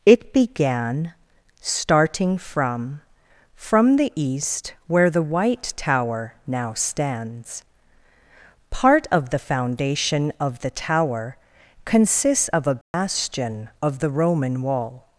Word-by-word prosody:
It 225 +4 +7
began, 155 - 0 0.5
starting 185 +4 +2
from 135 -3 -4 0.5
from 235 +5 +4
the 285 -3 +1
east 140 -1 -3
where 175 +1 +4
the 170 +1 +2
White 185 +10 -1
Tower 115 -5 -2
now 125 -3 -4
stands. 115 -4 -4 1.1
Part 285 +4 +5
of 160 -8 +2
the 145 - -1
foundation 140 +4 -1
of 140 -5 -4
the 135 - -4
Tower 135 -8 -2 0.5
consists 230 +5 +4
of 165 -4 -1
a 140 - +2
bastion 125 - -4
of 150 -3 -2
the 160 - 0
Roman 140 -4 0
wall. 130 -1 -4
145 Hz, 110 wpm, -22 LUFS, 125-175 Hz, 1.1 s, It